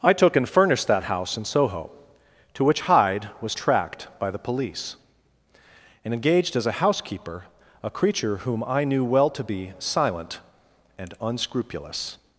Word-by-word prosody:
I 180 - +8
took 180 -5 +5
and 130 -3 +4
furnished 190 +1 +4
that 95 - +3
house 90 +1 -3
in 110 - -7
Soho, 105 - 0 0.6
to 135 - -1
which 150 +1 +4
Hyde 105 - +4
was 110 -2 -4
tracked - - 0
by 100 - -2
the 100 +1 -7
police; 125 0 -5 1.1
and 110 - -5
engaged 165 +6 +2
as 120 -1 -1
a 115 - +1
housekeeper 105 - -2 0.4
a - - -4
creature 180 - 0
whom 115 +2 -4
I 135 +3 0
knew 135 -2 +1
well 135 +4 +4
to 140 -2 -7
be 95 -5 -7
silent - - -2 0.6
and 90 -2 -12
unscrupulous. 120 +2 -5
120 Hz, 155 wpm, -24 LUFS, 100-145 Hz, 1.1 s, I